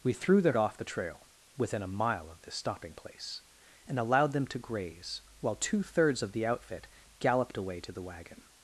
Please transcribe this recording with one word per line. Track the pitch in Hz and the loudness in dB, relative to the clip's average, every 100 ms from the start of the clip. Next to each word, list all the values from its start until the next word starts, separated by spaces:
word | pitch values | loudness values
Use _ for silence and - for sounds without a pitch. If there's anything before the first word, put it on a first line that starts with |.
We | 127 | 0
threw | 113 - 202 | 0 6 6
the | 170 120 | 8 4
off | 107 - | 2 0
the | |
trail, | 107 - 87 76 - - - - | -6 -4 -4 -6 -18 -20 -20 -4
within | 117 110 | -2 -2
a | 95 98 | -4 0
mile | 113 101 80 | 0 0 -6
of | 82 | -18
this | - | -12
stopping | - - - 82 | -6 -6 -6 -10
place, | 78 - - - - - - - - - | -14 -18 -14 -14 -14 -16 -20 -20 -20 -6
and | 131 | -2
allowed | 117 127 147 | 4 4 4
them | 139 131 | 2 -2
to | 123 | -4
graze, | - 107 87 82 - - - - | -4 -4 -4 -10 -12 -12 -14 -6
while | 123 104 | -4 -2
two | - 214 | 0 0
thirds | 185 - 156 127 | 0 4 4 4
of | 107 | -2
the | 110 110 | -2 0
outfit | 120 - 90 - - - - | -2 -4 -12 -12 -20 -20 -2
galloped | 131 127 123 - | 2 2 0 -4
away | 95 90 | -6 -6
to | - | -10
the | 95 | -10
wagon. | 90 87 82 - - _ | -10 -12 -16 -20 -20 _